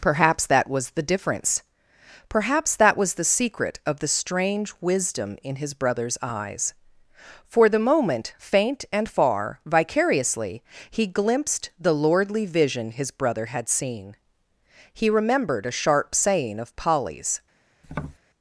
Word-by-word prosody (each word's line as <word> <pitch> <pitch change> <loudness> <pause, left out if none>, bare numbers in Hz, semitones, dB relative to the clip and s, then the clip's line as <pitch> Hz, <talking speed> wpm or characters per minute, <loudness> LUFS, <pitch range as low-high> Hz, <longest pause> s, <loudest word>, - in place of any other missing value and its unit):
Perhaps 160 +1 +4
that 135 -2 +4
was 135 -1 -3
the 165 - -3
difference. 185 +5 0 0.7
Perhaps 275 +9 +1
that 210 -2 +7
was 195 -3 +1
the 170 - -5
secret 235 +7 +1
of 150 -1 -2
the 155 - -4
strange 190 +6 0
wisdom 180 - -2
in 135 0 -8
his 145 0 -7
brother's 120 -2 -2
eyes. 105 -4 -4 0.7
For 225 -1 +6
the 220 0 +2
moment, 255 - +1
faint 215 +7 +1
and 210 +2 -1
far, 105 - 0
vicariously, 165 - +1 0.3
he 225 -1 -1
glimpsed 230 +9 -1
the 170 -1 +2
lordly 195 +8 +1
vision 135 - 0
his 135 +1 -5
brother 115 -1 -3
had 120 -1 -7
seen. 110 -8 -2 0.8
He 220 - 0
remembered 220 - +1
a - - -3
sharp 145 +2 +1
saying 140 - +2
of 120 0 -13
Polly's. - - -1
165 Hz, 135 wpm, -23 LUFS, 125-210 Hz, 0.8 s, that